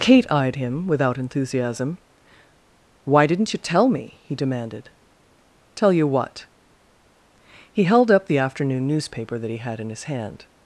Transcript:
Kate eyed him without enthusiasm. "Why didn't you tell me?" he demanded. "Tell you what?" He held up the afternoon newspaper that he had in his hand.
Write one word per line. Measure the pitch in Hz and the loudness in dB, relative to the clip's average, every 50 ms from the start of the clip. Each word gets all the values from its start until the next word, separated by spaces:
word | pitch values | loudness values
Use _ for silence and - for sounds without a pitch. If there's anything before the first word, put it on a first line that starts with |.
Kate | - 226 262 254 - - | 6 8 6 6 6 2
eyed | 151 147 135 127 123 | 0 0 0 -2 -2
him | 139 127 120 127 156 180 | -4 -6 -4 -4 -6 -2
without | 190 160 131 139 127 123 131 | -2 0 0 0 0 -2 -4
enthusiasm. | 127 127 - 143 135 127 - 127 123 120 117 113 127 143 175 - _ _ _ _ _ _ - - _ _ _ _ _ _ _ _ _ _ _ _ _ | -8 -6 -4 -6 -4 -2 -4 -4 -4 -4 -4 -4 -6 -6 -6 -8 _ _ _ _ _ _ -20 -20 _ _ _ _ _ _ _ _ _ _ _ _ _
"Why | 135 139 147 147 | 2 4 4 4
didn't | 151 175 175 220 - - | 4 2 0 -2 -2 -4
you | - | -8
tell | - - 170 175 233 | -6 0 2 4 4
me?" | 262 208 131 113 - - _ _ | 4 2 0 -4 -10 -18 _ _
he | _ 147 | _ -6
demanded. | 131 147 135 131 120 117 113 113 110 - - _ _ _ _ _ _ _ _ _ _ _ _ _ _ _ _ _ | -4 -4 -4 -4 -4 -8 -10 -12 -14 -16 -20 _ _ _ _ _ _ _ _ _ _ _ _ _ _ _ _ _
"Tell | - 220 202 185 | 2 2 4 4
you | 165 151 | 4 2
what?" | 143 135 131 - - _ - - _ _ _ _ _ _ _ _ _ _ _ _ _ _ _ _ _ _ _ _ _ - - - _ | 2 0 0 -2 -4 _ -20 -20 _ _ _ _ _ _ _ _ _ _ _ _ _ _ _ _ _ _ _ _ _ -20 -20 -20 _
He | _ 214 190 | _ 0 2
held | 165 226 240 247 220 | 4 4 4 6 6
up | 202 196 - | 4 2 4
the | - 156 139 | 0 0 0
afternoon | 131 135 - - 147 135 131 127 131 | 0 -2 -2 -4 -2 -2 -2 -2 -2
newspaper | 139 151 151 - - - - 113 - 131 | -2 -2 -2 -4 -6 -10 -12 -8 -8 -8
that | 117 113 110 | -8 -6 -8
he | 113 113 | -8 -8
had | 120 123 113 110 | -8 -10 -8 -8
in | 110 110 | -8 -10
his | 107 - - | -10 -12 -10
hand. | - 143 123 110 98 - - - _ _ _ _ | -8 -8 -6 -8 -10 -12 -16 -20 _ _ _ _